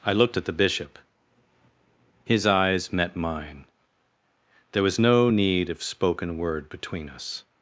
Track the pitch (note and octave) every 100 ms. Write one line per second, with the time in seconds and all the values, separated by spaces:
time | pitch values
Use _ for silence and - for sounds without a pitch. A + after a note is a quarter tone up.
0 | G#2+ G2+ A#2+ - - E2 G2 - E2+ -
1 | _ _ _ _ _ _ _ _ _ _
2 | _ _ - A2+ G2+ F#2+ F#2+ F#2 - F#2
3 | F2 F2 E2 D#2 D2+ C#2+ C#2+ _ _ _
4 | _ _ _ _ _ _ _ G#2 G2 F2+
5 | A#2 A#2+ A#2+ G#2+ G2 F#2 F2 E2 - -
6 | F#2+ E2+ F2 E2 E2+ D#2 C#2+ - - E2
7 | D2 - - - _ _